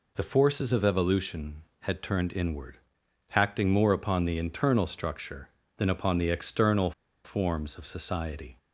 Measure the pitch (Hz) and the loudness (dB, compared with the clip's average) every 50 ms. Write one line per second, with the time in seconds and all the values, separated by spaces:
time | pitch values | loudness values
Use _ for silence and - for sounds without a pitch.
0 | _ _ _ - 92 - - 135 139 143 143 - 147 113 123 107 98 104 92 92 | _ _ _ -6 -6 2 4 4 4 4 2 0 -2 0 0 2 2 2 4 4
1 | 90 90 95 95 - - - 80 73 73 73 76 - _ _ _ - - 92 - | 2 2 2 2 0 -4 -8 -8 -8 -8 -10 -12 -16 _ _ _ -4 -4 -4 -4
2 | - - 101 92 90 87 - 95 87 85 78 71 65 64 - _ _ _ _ _ | -4 -4 -2 0 0 -2 -2 -2 -2 -2 -2 -6 -8 -12 -18 _ _ _ _ _
3 | _ _ _ _ _ _ - 101 101 101 - - 104 95 95 101 107 104 98 90 | _ _ _ _ _ _ 2 2 2 2 0 0 2 2 4 4 6 4 4 2
4 | - 104 95 90 87 85 82 82 85 85 - - - 143 127 110 90 80 - - | 2 -2 0 0 0 0 0 -2 -4 -4 -2 0 0 2 4 2 2 0 -4 -6
5 | - 80 76 - - - 71 69 71 _ _ _ _ _ _ _ 104 95 92 - | -6 -6 -6 -8 -12 -12 -12 -14 -16 _ _ _ _ _ _ _ 0 0 0 0
6 | - 98 90 87 87 85 87 85 - - - - 110 107 107 101 92 87 - _ | 0 0 2 2 2 0 0 -2 -4 -4 0 2 4 4 4 4 2 0 -2 _
7 | _ _ _ _ _ - - 104 95 90 85 80 78 76 - - 80 - - 90 | _ _ _ _ _ -6 -2 -2 0 0 0 -2 -4 -6 -10 -12 -14 -12 -10 -10
8 | - - 95 87 82 80 76 69 67 64 - _ _ _ | -6 -4 -4 -4 -4 -6 -6 -8 -12 -16 -18 _ _ _